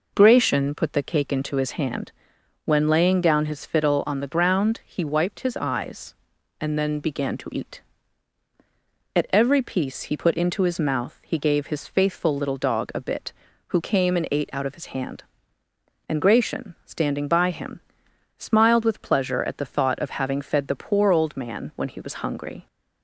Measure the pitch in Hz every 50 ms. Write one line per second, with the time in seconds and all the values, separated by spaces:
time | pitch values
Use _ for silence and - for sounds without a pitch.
0 | _ _ _ - 202 214 240 254 - - - 143 139 143 151 - 160 151 - 151
1 | 143 - - 147 143 - 139 131 123 - - 135 135 131 - - 143 123 - -
2 | - - _ _ _ _ _ _ _ _ _ _ _ - 151 147 151 151 156 160
3 | 175 185 185 185 170 165 151 151 151 151 151 - - - - 160 151 147 143 143
4 | - 147 143 139 139 135 - 170 175 180 190 190 208 220 226 - _ _ - -
5 | 165 147 147 151 170 208 _ - - 254 233 - - 139 127 113 - - - -
6 | - - _ _ _ _ _ _ _ _ _ _ 156 151 151 151 151 151 151 151
7 | 147 156 143 - 139 123 107 - - - - - - _ - - _ _ _ _
8 | _ _ _ _ _ _ _ _ _ _ _ _ _ _ _ _ _ _ _ _
9 | _ _ _ - - - - 208 233 247 277 277 254 - - 190 147 135 - -
10 | - - 156 - - 170 - - 175 180 - - 185 180 170 - 151 143 135 127
11 | 120 - - _ _ _ - 151 - 151 147 147 143 - 151 143 - - _ 190
12 | 190 196 - - - 160 143 139 139 139 139 143 - 131 117 110 120 - - 135
13 | - - - - _ - _ _ _ _ _ _ _ _ - 165 - - - 190
14 | 180 180 180 175 165 - - 147 151 - - 139 135 135 - - - - - 131
15 | 127 - - - - _ _ _ _ _ _ _ _ _ _ _ _ _ _ _
16 | _ - 165 151 165 190 220 247 226 - - - - - 170 _ _ - - -
17 | 156 147 143 147 147 143 165 170 180 180 175 - - - - 175 _ _ _ _
18 | _ _ _ _ _ _ _ _ - - - 214 220 226 233 233 220 226 214 -
19 | - - 160 139 131 131 127 123 - - 147 - 143 - - - 135 131 127 -
20 | - - - - 170 156 139 139 - - - 143 139 139 143 _ - - 208 202
21 | 208 202 180 160 160 151 - 143 123 120 107 78 - 156 _ - 139 131 - -
22 | - 151 - - - 123 123 - - - - 175 - _ _ _ _ _ _ _